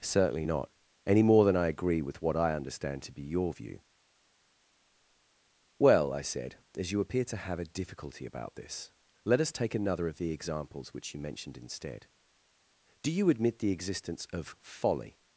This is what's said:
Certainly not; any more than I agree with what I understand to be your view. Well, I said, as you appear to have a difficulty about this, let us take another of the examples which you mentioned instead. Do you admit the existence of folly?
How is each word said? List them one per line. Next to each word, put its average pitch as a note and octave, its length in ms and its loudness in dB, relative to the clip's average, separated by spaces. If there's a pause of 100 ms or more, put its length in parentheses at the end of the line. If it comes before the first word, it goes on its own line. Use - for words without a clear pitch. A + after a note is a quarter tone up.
Certainly D#2+ 460 2
not; D#2+ 260 -2 (340)
any G#2 160 6
more A2 220 10
than G2 140 6
I F2 100 2
agree E2 340 0
with C#2 200 -8
what D#2+ 160 0
I D#2+ 180 2
understand C#2 480 -6
to - 80 -16
be C#2 100 -14
your E2+ 300 -2
view. - 300 -14 (2000)
Well, F2+ 360 6
I C#2 80 -6
said, C2 340 -8 (220)
as E2+ 120 -6
you G2+ 120 0
appear B2 240 -2
to - 120 -8
have F2 220 -6
a E2 180 -10
difficulty C#2+ 480 -10
about A#1 300 -12
this, - 380 -14 (320)
let B2 160 4
us D#3+ 100 -2
take A#2 240 -4
another F#2 320 -2
of D#2 100 -6
the E2+ 140 -2
examples D2+ 600 -8
which - 200 -12
you D2 60 -10
mentioned C#2+ 380 -10
instead. B1 500 -12 (920)
Do D3+ 100 -2
you F#3 180 2
admit A2+ 300 2
the G2+ 120 2
existence F2+ 600 -6
of E2+ 280 -8
folly? B1+ 580 -4 (200)